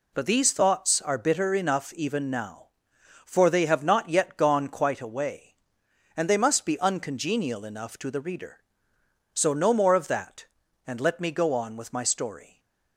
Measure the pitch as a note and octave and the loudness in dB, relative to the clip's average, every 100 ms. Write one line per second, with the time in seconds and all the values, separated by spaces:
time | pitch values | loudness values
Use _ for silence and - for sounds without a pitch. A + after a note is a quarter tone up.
0 | _ - C3 A#3+ C4 - F#3+ F#3 - - | _ -6 0 2 2 2 2 2 0 -2
1 | - C3+ D#3 D#3+ F#3+ G3 E3+ C#3 - - | -2 -2 0 0 0 0 0 -2 -2 -6
2 | C#3+ C#3+ C#3 B2+ G#2 D#2+ - _ _ _ | -4 -2 -2 -4 -6 -14 -20 _ _ _
3 | _ - - F#3 F3 F3+ D#3 D3+ D3+ G#3+ | _ -20 -4 4 4 4 2 2 4 0
4 | F3+ F3 F3+ - D3+ C#3+ C#3 - C#3+ C3 | 2 0 0 2 2 2 -2 -2 -2 -2
5 | A#2 A#2+ C#3+ F#2 _ _ _ _ _ _ | -8 -6 -6 -8 _ _ _ _ _ _
6 | _ - E3 G3+ B3+ - - D3 F#3+ F#3+ | _ -4 2 4 4 2 -2 0 0 -2
7 | - B2+ D3+ A3+ D3+ A2 G#2+ G#2+ A2+ - | -6 -6 -2 -2 -2 -6 -8 -10 -12 -8
8 | C#3 C#3 D#3 F3+ D2+ - _ _ _ _ | -6 -6 -6 -10 -12 -16 _ _ _ _
9 | _ _ _ - D#3+ C#3+ F#3+ A#3 F#3+ F3+ | _ _ _ -2 0 2 2 4 4 4
10 | D3+ A#2 F#2 - - _ _ _ - A#2+ | 2 -4 -4 -20 -20 _ _ _ -12 0
11 | D3 E3+ E3+ D3+ E3 B2 A2 A2 A2+ B2+ | 0 0 -4 0 0 0 -4 -10 -8 -4
12 | B2 - B2 F#2 - _ _ _ _ | -4 -4 -6 -8 -20 _ _ _ _